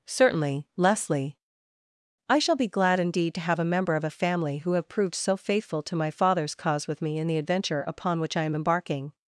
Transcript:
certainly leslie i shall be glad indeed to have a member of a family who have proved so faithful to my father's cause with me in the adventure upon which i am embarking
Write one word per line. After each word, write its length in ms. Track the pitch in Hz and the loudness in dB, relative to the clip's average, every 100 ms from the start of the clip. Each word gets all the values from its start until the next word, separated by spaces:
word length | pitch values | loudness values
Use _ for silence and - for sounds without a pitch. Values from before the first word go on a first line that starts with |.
certainly 600 | - - 254 165 147 139 - - | -10 2 4 4 0 -2 -6 2
leslie 600 | 180 214 - 147 139 - _ _ _ _ _ _ _ _ - | 2 2 0 -2 -2 -10 _ _ _ _ _ _ _ _ 0
i 100 | 285 | 2
shall 160 | 320 | 4
be 120 | 294 226 | 2 0
glad 320 | 196 185 185 | 2 2 4
indeed 340 | 175 175 165 | 2 0 -2
to 60 | 175 | -2
have 180 | 165 170 | -2 0
a 60 | |
member 300 | 170 175 180 | 2 0 0
of 80 | 156 | 0
a 60 | 156 | -2
family 500 | - 175 175 151 143 | -2 -2 0 -2 -2
who 140 | 175 | 0
have 140 | 175 165 | -2 -2
proved 280 | - 190 | -2 -2
so 200 | - - | 0 -2
faithful 460 | 190 - 208 - 156 | -2 0 -2 -2 -6
to 120 | - | -4
my 160 | 170 156 | -2 -2
father's 440 | - 185 180 151 | 2 2 2 -2
cause 320 | - 165 147 - | -2 -2 -2 -2
with 140 | 147 | -4
me 160 | 160 156 | -2 -2
in 100 | 165 | 0
the 100 | 160 | 0
adventure 440 | 151 185 - 151 | 0 -2 0 -2
upon 380 | 151 - 185 165 | -4 -4 -2 0
which 180 | 160 175 | 0 -2
i 60 | |
am 120 | 156 | 0
embarking 560 | 156 160 175 - 143 143 _ _ | 0 0 0 0 -6 -6 _ _